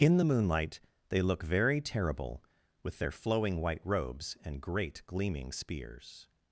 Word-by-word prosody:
In 160 +4 +10
the 180 - +6
moonlight 95 - +3 0.3
they 95 - +3
look 95 -1 +2
very 110 - +4
terrible 75 - -2 0.4
with - - -6
their - - 0
flowing 110 -6 +1
white 80 -2 -1
robes 85 -10 -2
and 70 -3 -7
great 85 0 -3
gleaming 90 -8 -3
spears. - - -8
90 Hz, 145 wpm, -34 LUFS, 80-110 Hz, 0.4 s, In